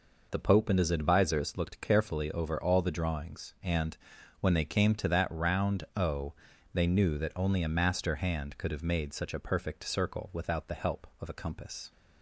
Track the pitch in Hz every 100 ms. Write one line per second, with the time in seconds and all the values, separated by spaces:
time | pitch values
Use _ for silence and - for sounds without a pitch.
0 | _ _ _ 78 - 101 110 92 85 82
1 | 76 92 85 78 71 - 82 - - 107
2 | - 78 76 82 78 78 90 92 87 80
3 | 80 80 80 85 - _ 92 85 80 -
4 | - - - _ 95 85 76 - 107 107
5 | 85 87 92 80 82 95 101 98 - -
6 | 87 71 71 - - - _ 92 87 92
7 | 95 73 78 - 95 95 80 82 87 90
8 | - 76 92 80 71 - 85 76 85 85
9 | 73 - 85 78 - 90 - - - -
10 | 92 78 71 85 80 80 - 82 90 78
11 | - _ 87 - 82 - 69 - - _
12 | _ _